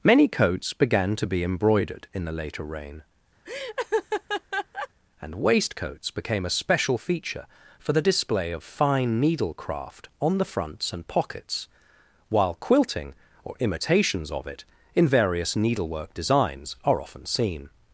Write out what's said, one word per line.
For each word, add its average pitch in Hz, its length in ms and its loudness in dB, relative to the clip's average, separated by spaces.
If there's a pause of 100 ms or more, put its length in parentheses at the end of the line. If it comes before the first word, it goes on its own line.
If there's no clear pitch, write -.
Many 262 240 8
coats 95 460 2
began 107 440 2
to 110 100 -2
be 90 160 0
embroidered 92 680 2
in 92 140 -4
the 80 60 -4
later 78 320 -6
reign, 76 400 -10 (2250)
and 78 140 -10
waistcoats 101 720 -2
became 95 360 -4
a 87 40 -4
special - 480 0
feature - 480 -6 (360)
for - 100 -2
the 156 140 2
display 98 460 0
of 82 120 -6
fine 131 580 2
needlecraft 90 840 -2 (160)
on 180 160 0
the 180 80 0
fronts - 480 -6
and 85 120 -8
pockets, - 640 -6 (600)
while 95 240 2
quilting 143 600 2 (300)
or - 160 -10
imitations 95 720 0
of 71 160 -6
it 71 160 -12 (320)
in - 100 6
various 98 480 2
needlework 92 600 -2
designs 80 720 0
are 127 160 2
often - 240 -16
seen. 80 420 -2 (260)